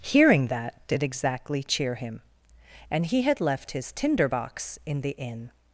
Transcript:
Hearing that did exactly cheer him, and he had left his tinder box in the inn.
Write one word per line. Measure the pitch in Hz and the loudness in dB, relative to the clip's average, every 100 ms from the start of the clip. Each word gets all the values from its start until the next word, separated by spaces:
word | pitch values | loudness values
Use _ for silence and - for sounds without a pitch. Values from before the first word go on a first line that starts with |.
Hearing | - 277 311 165 123 | 4 6 8 6 4
that | 120 120 - - | -2 -6 -10 -4
did | 151 | -2
exactly | 139 127 139 127 - 143 | 0 0 -2 -2 -4 -6
cheer | 135 - 131 | -2 -2 -2
him, | 117 120 110 - _ _ - - - - | -4 -8 -10 -16 _ _ -20 -20 -20 -4
and | 156 | -2
he | 165 254 | 2 2
had | 254 285 | 2 2
left | 160 135 - | 2 0 -4
his | 135 - | -8 -8
tinder | - 294 294 139 | -2 0 2 2
box | 123 120 - - - - | 0 -4 -10 -14 -12 -6
in | 143 | -4
the | 139 139 | -4 -6
inn. | 127 113 117 _ _ | -8 -8 -12 _ _